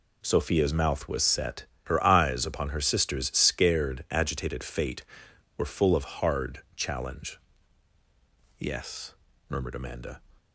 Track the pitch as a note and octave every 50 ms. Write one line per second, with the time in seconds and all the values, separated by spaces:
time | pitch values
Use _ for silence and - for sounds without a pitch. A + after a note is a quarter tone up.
0 | _ _ _ _ - - - E2+ - - F2 D#2 D2 C#2+ D#2 D#2+ D#2+ D#2 C#2+ -
1 | - - - B1 - - - - C2 A#1+ - - - _ _ _ _ - E2 -
2 | - G2 F#2 F2+ D#2+ C#2 B1+ B1 - E2 D2 - D2 C#2+ D2 D2+ C#2+ - - G#2+
3 | - - F2+ D#2+ C2 - - - - - - - F2+ F2 E2 D#2+ D2 C2+ C2 -
4 | - _ - D#2+ D#2+ D2 D2+ - - D#2 C2+ C2 - - - - D2+ C2+ B1 -
5 | - _ - - - - - _ _ _ _ - - - - - G2+ F#2+ F2 D2+
6 | C#2+ - - - F2 E2 C#2+ C#2 C2 B1+ C2 - - _ - - - - C#2 B1
7 | B1+ B1+ - D2 - - - - _ _ _ _ _ _ _ _ _ _ _ _
8 | _ _ _ _ _ _ _ _ _ _ _ _ - D2+ C#2 B1 - - - -
9 | - - - _ _ _ _ _ _ _ C#2 C#2 B1+ B1 A#1+ B1 B1 A#1+ A#1+ A#1+
10 | A#1 G#1 - - - - - _ _ _